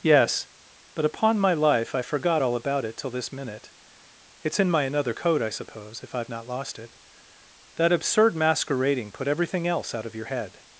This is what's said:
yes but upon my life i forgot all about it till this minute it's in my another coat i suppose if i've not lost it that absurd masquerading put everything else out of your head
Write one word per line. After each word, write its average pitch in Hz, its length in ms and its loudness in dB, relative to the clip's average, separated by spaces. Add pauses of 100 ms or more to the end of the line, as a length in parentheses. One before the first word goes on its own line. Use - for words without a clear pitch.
yes 143 460 4 (480)
but 151 100 0
upon 220 340 2
my 196 140 4
life 147 400 2
i 131 80 -2
forgot 151 420 0
all 123 140 2
about 139 300 -2
it 110 100 -6
till - 140 -6
this 123 220 -6
minute 127 400 -12 (680)
it's - 180 -2
in 185 100 4
my 156 140 2
another 135 300 0
coat 160 300 0
i 110 80 -2
suppose 107 540 -12
if - 100 -14
i've 120 160 -6
not 117 160 -8
lost 127 320 -8
it 117 140 -16 (840)
that 170 160 4
absurd 208 440 4
masquerading 135 760 0
put 131 160 -6
everything 165 380 -2
else 170 280 -2
out 110 120 -6
of 110 100 -8
your 110 120 -8
head 113 340 -6 (200)